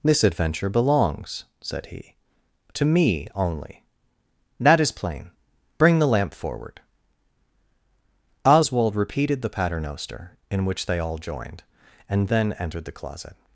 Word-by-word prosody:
"This 150 -3 +4
adventure 85 -2 0
belongs," 120 - +1
said - - -8
he, - - -16 0.6
"to 145 - 0
me 150 - +2
only; 85 -7 -5 0.8
that 150 +6 +7
is 150 -6 +3
plain - - -9 0.5
bring 165 +2 +7
the 155 -2 +4
lamp 100 - +1
forward." - - -10 1.7
Oswald 130 -7 +5
repeated 140 +7 -1
the 110 - -3
paternoster, 80 -7 -6
in 95 -1 -1
which 95 0 -3
they 90 - -2
all 80 -1 -4
joined, 80 - -11 0.4
and 100 0 0
then 110 -1 +1
entered 85 -1 -8
the - - -10
closet. - - -13
105 Hz, 130 wpm, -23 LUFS, 85-145 Hz, 1.7 s, that